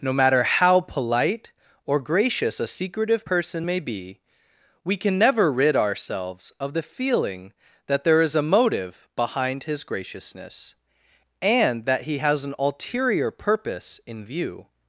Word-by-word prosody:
No 130 - -1
matter 130 -1 +5
how 180 +7 +5
polite 135 - -1 0.3
or 145 +1 +1
gracious 190 - +1
a - - -2
secretive 220 +4 0
person 175 -2 -1
may 180 +1 -1
be, 95 -8 -9 0.6
we 195 +3 0
can 190 0 0
never 215 - +5
rid 140 +4 +3
ourselves 95 -3 -3
of 140 +2 -5
the 165 - -1
feeling 100 - -3 0.3
that 140 0 -1
there 160 -1 +6
is 160 -1 +2
a 155 - +3
motive 150 - +1
behind 130 +2 -2
his 150 -2 -3
graciousness, 95 - -9 0.7
and 195 - +3
that 130 -1 +1
he 150 -2 -4
has 145 -1 +1
an 140 0 -7
ulterior 240 - 0
purpose 215 +1 -2
in 110 -3 -12
view. 155 +11 -7
150 Hz, 145 wpm, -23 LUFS, 130-190 Hz, 0.7 s, there